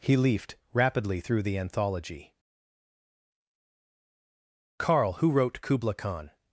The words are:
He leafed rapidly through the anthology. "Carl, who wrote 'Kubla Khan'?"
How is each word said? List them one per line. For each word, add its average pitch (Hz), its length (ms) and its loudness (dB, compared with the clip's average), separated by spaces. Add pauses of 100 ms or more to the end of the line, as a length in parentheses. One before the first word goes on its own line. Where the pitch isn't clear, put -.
He 135 140 4
leafed 127 400 0 (160)
rapidly 110 480 0
through 110 240 0
the 98 140 -2
anthology. 92 760 -4 (2500)
"Carl, 123 360 2
who 165 180 2
wrote 131 280 0
'Kubla 117 320 0
Khan'?" 85 380 -8 (220)